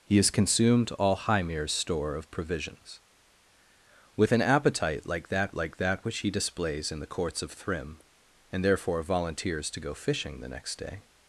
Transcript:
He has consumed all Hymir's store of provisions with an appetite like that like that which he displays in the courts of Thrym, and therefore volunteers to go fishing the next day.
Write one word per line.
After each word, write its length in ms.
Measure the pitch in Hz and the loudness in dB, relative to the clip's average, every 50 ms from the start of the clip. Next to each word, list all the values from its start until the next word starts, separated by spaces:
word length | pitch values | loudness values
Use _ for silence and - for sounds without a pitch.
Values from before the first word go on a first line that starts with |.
| _ | _
He 140 | - 104 | 6 6
has 120 | 101 98 - | 6 6 6
consumed 640 | - - 101 - - - 117 117 120 120 117 - - | 4 4 2 4 4 4 6 6 6 4 4 0 0
all 220 | - 98 98 98 | 0 2 2 2
Hymir's 560 | - - - 110 101 90 82 82 78 76 - | 2 2 2 2 2 2 0 -2 -2 -2 -2
store 440 | - - - - 87 78 71 76 71 | -2 -2 -2 -2 -2 -2 0 -2 -4
of 160 | 76 76 _ | -4 -8 _
provisions 680 | - - 85 80 90 78 73 - - - _ - - - _ _ _ _ _ _ _ _ _ _ _ _ _ _ _ _ _ _ - - - _ _ | -8 -8 -4 -4 -4 -4 -4 -8 -10 -16 _ -20 -20 -20 _ _ _ _ _ _ _ _ _ _ _ _ _ _ _ _ _ _ -20 -20 -20 _ _
with 160 | - 107 - | 4 4 6
an 100 | 123 113 | 6 4
appetite 640 | 80 113 135 151 143 156 - - - 80 76 - - | 4 4 4 4 4 2 0 2 -2 -2 -2 -4 -4
like 240 | - 85 85 - - | -4 -4 -4 -4 -2
that 260 | 101 95 101 95 - | -2 -2 -2 -2 -2
like 240 | 80 82 80 - - | -4 -4 -4 -4 -2
that 260 | 92 92 95 - - | 0 0 0 -2 -4
which 140 | 113 - - | -6 -6 -2
he 120 | - 104 | -2 -2
displays 640 | 92 101 - - - - 87 80 73 76 78 - | 0 0 -2 -2 -4 -4 -4 -2 -2 -4 -4 -6
in 80 | 82 76 | -6 -6
the 60 | 71 | -8
courts 360 | - - - 87 82 - - | -6 -4 -2 -2 -2 -2 -6
of 100 | - 78 | -8 -8
Thrym, 480 | - - - - 92 78 69 73 80 - - _ _ _ _ _ _ _ _ _ | -10 -10 -4 -4 -4 -4 -4 -10 -14 -16 -20 _ _ _ _ _ _ _ _ _
and 120 | - 95 90 | -4 0 4
therefore 380 | 98 98 90 - - 85 82 | 4 4 4 2 -2 -2 -2
volunteers 680 | 80 80 95 90 85 82 80 - - 95 82 76 76 - | 0 0 0 0 0 -2 -4 -4 -4 -2 -2 -2 -4 -6
to 80 | - - | -8 -6
go 140 | 76 73 73 | -8 -8 -8
fishing 460 | - - - 147 - - - 69 64 | -4 -2 -2 0 0 -2 -8 -10 -10
the 80 | 60 64 | -10 -10
next 280 | 62 - - - - | -10 -10 -10 -10 -10
day. 260 | - - - - 101 - _ _ _ _ | -8 -8 -10 -10 -12 -16 _ _ _ _